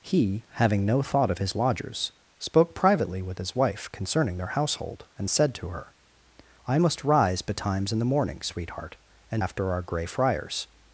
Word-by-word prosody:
He, 115 - +1
having 105 -4 +3
no 125 +7 +2
thought 140 -4 +2
of - - -3
his 95 -1 -2
lodgers, - - -1 0.3
spoke 165 +1 +4
privately 185 - +3
with 95 0 -8
his 90 -1 -5
wife - - 0
concerning 100 - 0
their 90 +7 -6
household, 145 0 -2
and 100 0 -3
said 145 +5 +4
to 85 - -8
her 85 -2 -11 0.7
"I 130 +4 +1
must 170 -4 +3
rise 135 -11 +4
betimes 100 -1 -3
in 110 - 0
the 120 - 0
morning, 140 +2 0
sweetheart, 85 -1 -7 0.3
and 110 -2 -2
after 95 -2 -2
our 90 0 -2
Grey 85 -1 -5
Friars. 130 +6 -1
105 Hz, 175 wpm, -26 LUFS, 95-140 Hz, 0.7 s, spoke